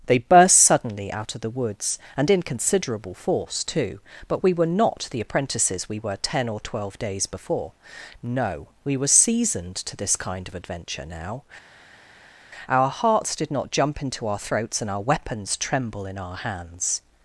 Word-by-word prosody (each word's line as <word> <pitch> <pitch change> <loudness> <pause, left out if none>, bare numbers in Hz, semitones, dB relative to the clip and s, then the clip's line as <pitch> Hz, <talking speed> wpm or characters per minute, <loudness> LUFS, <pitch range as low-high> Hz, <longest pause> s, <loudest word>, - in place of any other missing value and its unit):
They 125 - +5
burst 180 +9 +9
suddenly 105 - +5
out 110 +1 -7
of - - -12
the 115 - -5
woods, 115 -4 -3 0.2
and 135 +2 0
in 195 -3 +5
considerable 120 - -2
force, - - -3
too; - - -4 0.3
but - - -4
we 185 -1 +4
were 170 -2 +1
not 195 +8 0
the 125 - -6
apprentices 115 -5 -1
we 105 0 -7
were 105 -2 -6
ten 130 +4 -2
or 105 -2 -7
twelve 100 -1 -8
days 95 -1 -3
before; - - -7 0.5
no, 120 0 -5 0.2
we 140 -1 -1
were 140 +1 -2
seasoned 210 - +5
to - - -7
this - - +2
kind 95 0 -9
of - - -16
adventure 85 -5 -10
now; 80 +1 -11 1.3
our 130 +1 +3
hearts 220 - +1
did 155 -1 -5
not - - -4
jump 145 +1 -1
into 125 -4 -6
our 105 0 -4
throats 110 +3 -3
and 110 -4 -6
our 100 - -4
weapons 100 0 -2
tremble 110 -8 -4
in 95 0 -11
our 90 -1 -11
hands. 85 -5 -4
115 Hz, 175 wpm, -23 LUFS, 100-140 Hz, 1.3 s, burst